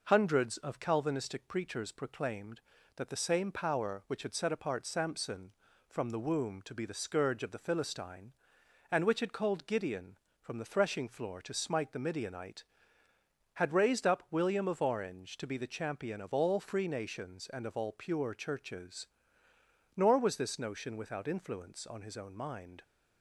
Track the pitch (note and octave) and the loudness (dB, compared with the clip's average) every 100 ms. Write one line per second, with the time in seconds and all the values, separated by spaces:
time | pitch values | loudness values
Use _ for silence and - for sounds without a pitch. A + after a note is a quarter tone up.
0 | - G#3 G3 C#3+ B2 - C#3+ - - D#3 | 8 8 8 4 4 -2 -8 -6 2 4
1 | D3 C3+ - C3 _ F#3 F3+ C3 G#2 - | 4 -2 -2 -8 _ -4 -2 -4 -6 -6
2 | A#2 - C#3 G#2 G2+ A#2 _ _ _ - | -10 -4 -4 -4 -10 -16 _ _ _ -8
3 | C3 - - E3+ G3 - E3 C#3 G#2 G2 | -6 -4 2 2 2 -2 0 2 0 -4
4 | _ C3+ - - E3+ D#3 D3+ B2 - E3+ | _ -6 -4 0 0 0 -2 -2 -2 -2
5 | D#3+ - - F#2+ F#2 _ _ _ _ - | -2 -2 -6 -6 -10 _ _ _ _ -2
6 | B2 A2+ C3 D#3+ A2+ F#2+ - A#2 A2 G2+ | 0 0 0 0 0 -6 -10 -6 -6 -6
7 | - D#3 C#3+ A#2+ A2 A#2 - E3+ C#3+ - | 0 4 4 2 -4 -6 -2 0 0 -6
8 | F2+ F#2 G#2+ _ _ _ _ _ _ E3+ | -8 -12 -16 _ _ _ _ _ _ 2
9 | G3 A3+ A3+ - G#3 F#3+ - G#3+ F3 F#2+ | 4 2 -2 0 0 0 0 0 0 -4
10 | F#2 G2+ _ _ - A#2+ A2 G3 G3 - | -8 -18 _ _ -8 -6 0 4 4 4
11 | B2 - A2 F2+ - - - D#3+ D3+ - | -4 -4 -6 -6 -6 -6 0 0 0 -2
12 | C#3+ D#3+ G#2+ F2+ F#2 - - _ _ _ | -2 -2 -4 -6 -10 -12 -20 _ _ _
13 | _ _ _ _ _ - E3 E3+ G#3+ B3 | _ _ _ _ _ 0 2 6 4 4
14 | F#3 F3+ - E3 F3+ G3 F#3+ E3+ C#3+ A2+ | 4 2 2 2 4 4 0 2 2 2
15 | F#2+ F#2 F#2 - - C3 B2 - D#3 C#3+ | -2 -8 -14 -10 -4 -4 -4 -4 -4 -4
16 | A#2 G#2 G2 C3+ E3+ G3 - G3 F#3 C3+ | -6 -6 -2 2 4 2 0 -2 0 -2
17 | G#2+ - F#2 F#2 - C3 A2+ A#2 A2 - | -4 -6 -10 -12 -10 -6 -6 -4 -4 -6
18 | - D#3+ B2+ G#2+ - C#3 - F#2 F2+ - | -2 0 0 -2 -6 -6 -6 -10 -10 -12
19 | - _ _ _ _ _ _ _ _ - | -14 _ _ _ _ _ _ _ _ 4
20 | G3 A#3 A3+ - B2+ - A#2 G2+ A#2+ A2 | 6 8 6 2 -4 -2 -4 -4 -6 -6
21 | G#2 G#2 G2+ F#3 - G2+ F2 - - A2 | -6 -4 -2 -4 -4 -8 -8 -14 -10 -10
22 | G#2 G#2+ G2 F#2+ C#3+ A2+ F2+ F2+ - _ | -10 -10 -10 -6 -6 -6 -10 -16 -20 _
23 | _ _ | _ _